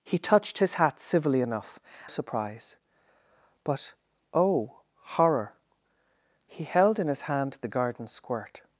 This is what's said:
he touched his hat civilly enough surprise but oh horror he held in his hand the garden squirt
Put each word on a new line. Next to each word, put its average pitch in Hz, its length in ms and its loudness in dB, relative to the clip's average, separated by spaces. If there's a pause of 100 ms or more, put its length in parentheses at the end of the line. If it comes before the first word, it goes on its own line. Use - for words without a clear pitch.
he - 140 -2
touched - 400 2
his 190 180 2
hat 160 240 2
civilly 147 420 2
enough 117 400 -4 (280)
surprise 110 680 -6 (880)
but - 280 -4 (400)
oh 160 480 0 (220)
horror 151 500 0 (960)
he - 180 -12
held 208 340 4
in 175 80 -2
his 143 160 -4
hand 139 380 -4
the 113 80 -6
garden 120 380 -4
squirt - 560 -8 (160)